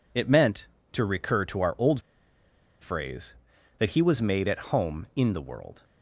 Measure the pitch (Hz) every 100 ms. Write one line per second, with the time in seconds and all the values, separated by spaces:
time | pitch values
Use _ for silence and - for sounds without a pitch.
0 | _ 120 120 147 131 202 - _ _ -
1 | 104 95 - 110 95 98 90 - 127 139
2 | _ _ _ _ _ _ _ _ - 85
3 | 67 65 - - _ _ _ _ 110 160
4 | 170 131 107 98 95 - - 135 85 76
5 | 92 - 123 87 65 57 50 50 _ _